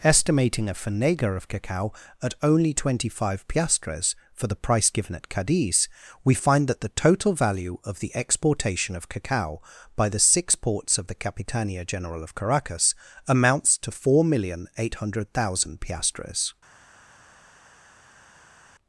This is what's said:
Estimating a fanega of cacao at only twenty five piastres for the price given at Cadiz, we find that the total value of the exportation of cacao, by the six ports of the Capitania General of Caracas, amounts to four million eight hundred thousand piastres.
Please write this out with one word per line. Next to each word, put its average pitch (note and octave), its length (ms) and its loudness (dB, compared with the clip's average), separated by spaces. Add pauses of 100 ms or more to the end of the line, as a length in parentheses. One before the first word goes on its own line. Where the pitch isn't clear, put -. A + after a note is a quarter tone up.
Estimating C#3 640 4
a G2 60 -4
fanega A2 640 -2
of - 100 -10
cacao G2 460 -6 (300)
at B2+ 180 -4
only D#3 320 4
twenty B2+ 340 -2
five G2 400 -4
piastres - 680 -2 (180)
for - 140 2
the G2 80 8
price - 340 2
given G2 240 -4
at - 160 -12
Cadiz, G#2 580 0 (360)
we C3 100 6
find C#3+ 340 4
that B2+ 140 -2
the G#2+ 80 -6
total F#3+ 440 4
value F#2+ 500 -2
of G2+ 160 -8
the - 160 -6
exportation A#2+ 800 -2
of F2 140 -12
cacao, G2 520 -4 (340)
by G#2+ 140 2
the G2+ 80 -4
six - 380 2
ports - 420 -2
of F#2+ 80 -6
the F#2 80 -12
Capitania G2 720 -6
General E2+ 380 -8
of D#2+ 100 -16
Caracas, G#2+ 600 -2 (320)
amounts B2+ 500 4
to - 140 -10
four C#3+ 340 4
million F#2+ 420 0 (120)
eight A2+ 160 -4
hundred G#2 380 -6
thousand F#2+ 480 -2
piastres. - 760 -6 (2250)